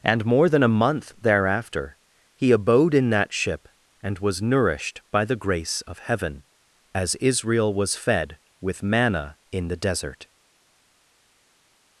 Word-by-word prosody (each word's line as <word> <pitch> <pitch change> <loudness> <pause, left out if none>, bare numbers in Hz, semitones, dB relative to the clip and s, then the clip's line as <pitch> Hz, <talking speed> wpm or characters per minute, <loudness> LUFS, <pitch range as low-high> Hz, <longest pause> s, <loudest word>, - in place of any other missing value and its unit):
And 110 +1 +2
more 130 +9 +5
than 155 -4 +4
a 115 -2 +4
month 120 +7 0
thereafter 100 -6 0 0.4
he 130 -2 +2
abode 120 - +5
in 130 -4 +4
that 100 -2 +1
ship - - -3 0.3
and 100 +1 -6
was 100 0 -2
nourished 130 +4 0
by 105 +1 +2
the 130 - -1
grace 95 -7 -3
of - - -14
Heaven, 70 0 -5 0.5
as 90 -3 0
Israel 115 -4 +1
was 100 -1 0
fed - - -1 0.2
with 95 0 -6
manna 100 -8 0 0.2
in 90 -3 -5
the 90 - -5
desert. 85 -10 -5
105 Hz, 140 wpm, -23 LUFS, 95-120 Hz, 0.5 s, more